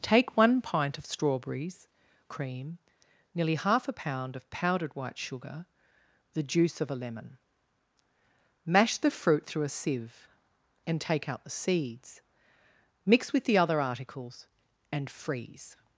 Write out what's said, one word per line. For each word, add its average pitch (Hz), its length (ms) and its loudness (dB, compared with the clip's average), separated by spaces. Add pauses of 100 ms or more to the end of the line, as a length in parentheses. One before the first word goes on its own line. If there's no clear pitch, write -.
Take 233 340 4
one 233 260 6
pint 143 360 -2
of 151 80 -14
strawberries, 135 800 -2 (420)
cream, 135 500 -8 (560)
nearly 165 200 2
half 208 320 2
a 262 60 -6
pound 131 420 -6
of 127 160 -12
powdered 175 440 -2
white 131 240 -8
sugar, 135 480 -10 (680)
the 156 100 -2
juice 170 380 2
of 139 100 -2
a 139 40 -4
lemon; 123 420 -10 (1300)
mash 190 320 4
the 294 140 2
fruit - 340 2
through - 180 -4
a 143 60 -2
sieve, 123 600 -6 (600)
and 165 140 -2
take - 260 -2
out - 160 -8
the - 60 -20
seeds: 139 720 -4 (840)
mix 240 280 6
with 269 120 2
the 214 120 4
other 165 240 4
articles, 123 680 -6 (440)
and 143 180 -4
freeze. - 680 -10 (220)